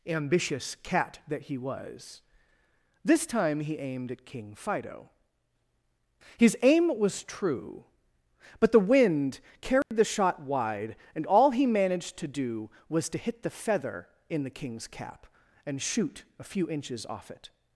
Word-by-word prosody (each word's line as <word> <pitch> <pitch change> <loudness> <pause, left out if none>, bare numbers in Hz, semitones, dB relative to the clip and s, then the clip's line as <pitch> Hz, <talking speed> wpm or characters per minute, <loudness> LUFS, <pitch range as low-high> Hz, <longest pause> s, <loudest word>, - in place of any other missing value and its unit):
Ambitious 160 -3 -1
cat - - -1
that 150 0 -6
he 140 -3 -7
was, 130 +1 -10 0.8
this 320 +1 +5
time 185 - 0
he 155 0 -5
aimed 130 -2 -7
at 125 0 -11
King 110 -5 -14
Fido. - - -7 1.3
His 230 -2 +7
aim 310 +2 +6
was 205 -3 0
true - - -5 0.7
but 225 - +5
the 230 - +10
wind 185 - +4 0.2
carried 260 -2 +1
the 220 - +8
shot 190 -6 +1
wide 110 -6 -3 0.2
and 155 -1 -6
all 235 +9 +8
he 270 +2 +3
managed 185 -5 0
to 175 -3 -7
do 120 -6 -6 0.2
was 165 +1 0
to 165 - -6
hit 235 +4 -7
the - - -4
feather 210 -5 -3 0.2
in 160 -4 -2
the 130 - -7
King's 120 -4 -10
cap - - -14 0.4
and 140 -1 -6
shoot 125 - -2
a - - -13
few 180 -5 -3
inches 140 -8 -7
off - - -12
it. - - -17
160 Hz, 150 wpm, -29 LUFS, 135-220 Hz, 1.3 s, the